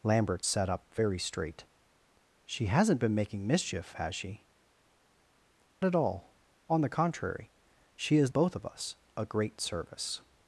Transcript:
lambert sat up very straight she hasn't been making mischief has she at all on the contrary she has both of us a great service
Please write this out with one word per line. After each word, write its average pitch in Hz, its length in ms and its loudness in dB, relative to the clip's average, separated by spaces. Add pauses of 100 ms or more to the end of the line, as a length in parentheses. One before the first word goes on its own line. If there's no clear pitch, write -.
lambert 107 420 2
sat 95 260 0
up - 240 -6
very 101 260 0
straight - 460 -8 (800)
she - 200 -4
hasn't 147 340 4
been 110 140 2
making 104 320 -2
mischief 117 480 -2
has 82 220 -6
she 95 300 -12 (1400)
at 180 120 2
all 98 360 0 (360)
on 160 140 2
the 135 80 0
contrary 151 600 -2 (460)
she - 200 2
has 139 140 6
both 156 280 2
of - 100 -8
us - 300 -12 (200)
a 107 100 -2
great 107 340 -2
service - 640 -8 (260)